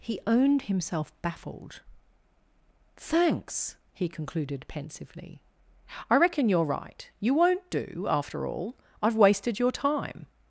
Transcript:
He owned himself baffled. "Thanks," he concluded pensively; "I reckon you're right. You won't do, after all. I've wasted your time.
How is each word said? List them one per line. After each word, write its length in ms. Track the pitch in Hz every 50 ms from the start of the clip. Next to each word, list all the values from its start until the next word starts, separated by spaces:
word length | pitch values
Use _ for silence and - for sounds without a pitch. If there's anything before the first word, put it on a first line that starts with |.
| -
He 160 | - 226 - -
owned 380 | 202 226 240 262 277 285 277 -
himself 500 | - 190 185 - - 180 156 156 - _ _
baffled. 640 | - 170 165 - - 147 - - - - - - _ - - - _ _ _ _ _ _ _ _ _ _ _ _ _ _ _ _ _ _ _
"Thanks," 800 | - - - - 339 349 330 196 104 - - - - - - - _ _ _ _
he 160 | - 180 170
concluded 560 | - - 156 135 - 165 147 131 143 131 -
pensively; 760 | - - 151 143 156 - - 147 - - - - - - - _ _ _ _ _ _ _ _ _ - - - - _
"I 60 | 226
reckon 340 | 277 330 359 - - 254 214
you're 160 | 190 165 165
right. 440 | 147 135 - - - - - - - _ _
You 160 | 196 226 277
won't 340 | 302 339 359 370 392 _ _
do, 380 | - 143 110 - - 160 190 -
after 380 | 160 147 143 - - 143 135
all. 280 | 131 117 123 165 226 262 _ _ _ _ _
I've 140 | - 226 226
wasted 440 | 220 214 196 208 - - 240 208 -
your 120 | 240 254
time. 540 | 247 - - 285 302 277 165 - - - 147 - _ _ _ _